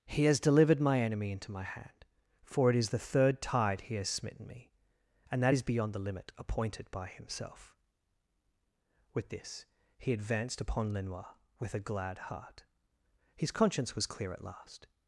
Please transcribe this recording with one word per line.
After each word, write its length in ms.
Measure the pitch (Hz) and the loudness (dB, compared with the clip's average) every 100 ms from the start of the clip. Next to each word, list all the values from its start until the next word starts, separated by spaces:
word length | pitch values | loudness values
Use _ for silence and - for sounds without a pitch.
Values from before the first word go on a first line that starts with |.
| - | -4
"He 160 | - | 2
has 140 | 147 143 | 4 6
delivered 420 | 151 143 156 147 | 6 8 8 6
my 180 | 143 131 | 4 2
enemy 320 | 113 107 101 | 2 -2 -4
into 200 | 98 - | -6 -8
my 120 | 95 | -8
hand. 420 | 95 - - _ - _ _ _ | -8 -10 -14 _ -20 _ _ _
For 260 | - - 123 | -4 4 6
it 60 | |
is 140 | 120 113 | 6 2
the 100 | 120 | -2
third 420 | - 139 135 135 | 0 4 6 4
tide 400 | - 131 107 98 | 0 2 2 0
he 140 | - | -4
has 140 | 110 95 | -4 -4
smitten 360 | - - - | -4 -8 -12
me, 260 | 107 120 - _ _ _ _ _ _ | -16 -16 -18 _ _ _ _ _ _
and 120 | 127 | 2
that 140 | 127 | 4
is 100 | 139 | 4
beyond 300 | 120 117 107 | 2 0 0
the 60 | 101 | -2
limit 340 | 98 92 - - | -4 -6 -10 -14
appointed 520 | - - 113 - 120 | -6 -2 -2 -4 -10
by 180 | 95 90 | -10 -10
Himself." 680 | - 113 - - - - _ _ _ _ _ _ _ _ _ _ _ _ _ _ | -14 -14 -10 -10 -14 -20 _ _ _ _ _ _ _ _ _ _ _ _ _ _
With 200 | 139 - | -6 -6
this 360 | - - - - _ _ _ | -12 -12 -16 -18 _ _ _
he 140 | - | -4
advanced 500 | 113 104 110 123 - | -2 0 0 -2 -6
upon 280 | 107 - 107 | -2 0 0
LeNoir 460 | 104 95 90 - - _ _ | -2 -4 -8 -12 -20 _ _
with 140 | 107 | -6
a 60 | 110 | -6
glad 380 | 101 104 92 92 | -4 -4 -4 -6
heart. 480 | - 85 - - _ _ _ _ _ _ _ - | -10 -10 -12 -20 _ _ _ _ _ _ _ -6
His 160 | 160 | -6
conscience 440 | - 214 - 120 | 2 2 2 -4
was 100 | - - | -6 -6
clear 280 | - 95 | -6 -8
at 100 | - | -8
last. 440 | 95 95 - - - _ | -12 -14 -18 -20 -20 _